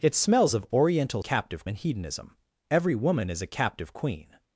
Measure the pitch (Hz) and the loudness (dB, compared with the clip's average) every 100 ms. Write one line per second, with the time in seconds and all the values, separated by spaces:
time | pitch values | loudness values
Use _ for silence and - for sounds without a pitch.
0 | 156 - - 247 190 110 101 123 160 165 | 2 2 4 4 4 2 0 2 4 2
1 | 135 107 - 123 - 82 - 101 165 113 | 0 -4 -2 -2 -2 -8 -8 -6 -4 -4
2 | 80 - - _ _ _ _ 160 175 117 | -6 -10 -14 _ _ _ _ 0 2 0
3 | 139 156 90 85 92 - 117 - 82 - | 0 0 -2 -6 -8 -2 -2 -2 -12 -6
4 | 151 80 76 _ _ | -6 -6 -12 _ _